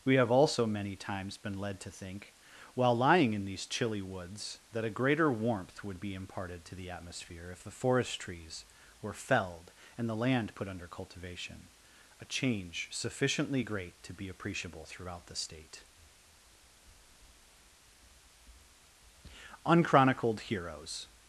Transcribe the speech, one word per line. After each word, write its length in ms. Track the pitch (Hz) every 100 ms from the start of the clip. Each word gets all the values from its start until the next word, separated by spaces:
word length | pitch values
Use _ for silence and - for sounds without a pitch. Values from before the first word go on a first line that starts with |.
We 120 | 135
have 160 | 131 120
also 340 | 127 156 -
many 300 | 113 104 101
times 420 | 95 - 98 98 -
been 220 | 107 98
led 200 | 101 92
to 100 | 101
think, 420 | - 95 98 - - - - -
while 240 | - 123 117
lying 360 | 131 175 123
in 120 | 107
these 220 | 98 95 -
chilly 340 | - 120 104
woods, 580 | 95 95 87 104 - - -
that 120 | 117
a 40 | 110
greater 420 | 101 131 151 160
warmth 520 | 113 113 104 87 -
would 160 | 104 90
be 160 | 101
imparted 500 | 95 95 - 90 90
to 100 | -
the 140 | 92 90
atmosphere 640 | 87 85 - - 85 87
if 120 | 90
the 80 | 107
forest 480 | - 127 127 117 -
trees 460 | - 85 80 - - - - -
were 120 | 107
felled 580 | 98 - 127 95 82 85 - - -
and 120 | 117
the 60 |
land 400 | 110 123 127 101
put 140 | - 98
under 180 | 92 85
cultivation, 840 | - 95 87 90 87 - - - - - - - -
a 60 |
change 600 | - - 131 107 87 82 -
sufficiently 680 | - 117 - 139 - 151 135
great 420 | 107 104 90 -
to 100 | -
be 160 | 87 95
appreciable 560 | 90 107 95 90 82 78
throughout 400 | - 90 87 -
the 100 | -
State. 480 | - 80 76 - - - - - - - - - - - - - - - - - - - - - - - - - - - - - - - - - - - - - - - 139
"UNCHRONICLED 760 | 170 156 143 131 127 117 107
HEROES." 680 | - 101 85 76 80 - - -